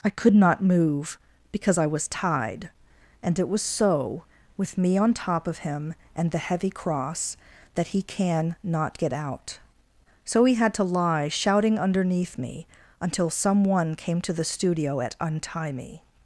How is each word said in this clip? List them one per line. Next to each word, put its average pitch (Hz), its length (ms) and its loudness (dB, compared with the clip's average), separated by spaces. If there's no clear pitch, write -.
I 214 60 2
could 208 260 4
not 190 280 6
move, 160 560 2
because 196 260 0
I 160 100 2
was 156 200 -2
tied. 127 640 -4
And 165 160 0
it 180 100 0
was 202 140 -2
so, 156 640 0
with - 200 -4
me 185 200 2
on 226 160 4
top 170 340 -4
of 165 120 -6
him, 151 340 -6
and 165 160 0
the 170 60 -2
heavy 180 320 -2
cross, 156 680 -6
that 170 120 0
he 196 140 -2
can 165 640 -2
not 165 340 -2
get 160 160 0
out. 143 460 -8
So 233 200 4
he 254 100 6
had 220 200 2
to 208 80 0
lie 175 440 2
shouting 208 520 2
underneath 185 580 0
me - 300 -10
until 170 300 -2
some 202 340 2
one 180 320 2
came 170 260 -2
to 180 120 -4
the 160 100 -2
studio 156 580 0
at 120 180 -4
untie 156 520 -6
me. 139 320 -12